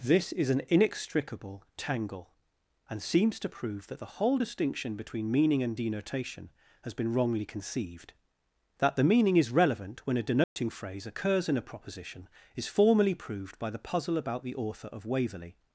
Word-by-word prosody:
This 165 +9 +4
is 135 - -1
an 135 +1 +2
inextricable 150 - +1
tangle, 105 -9 -5 0.6
and 105 -2 -7
seems 210 +6 +3
to 195 - -4
prove 105 - -7
that - - -11
the - - -13
whole 245 +6 +3
distinction 135 - -2
between 110 +1 -6
meaning 145 +2 +4
and 120 -3 -2
denotation 115 +3 -5 0.3
has - - -8
been 115 0 -2
wrongly 120 -4 +1
conceived. 100 -4 -7 0.6
That 140 - +3
the 130 - +3
meaning 200 +2 +6
is 155 -8 +5
relevant 120 - +2
when 130 -2 +1
a 120 - -1
denoting 125 0 +1
phrase 100 0 -10
occurs 185 - 0
in 140 - +3
a 120 - -4
proposition 90 +1 -13 0.3
is - - -4
formally 205 -2 +6
proved 100 - -10
by 115 - -4
the 115 - -8
puzzle 170 - -2
about 125 -4 -4
the 125 0 -7
author 110 -4 -6
of 110 -2 -13
Waverley. 105 -9 -3
125 Hz, 170 wpm, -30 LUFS, 110-160 Hz, 0.6 s, meaning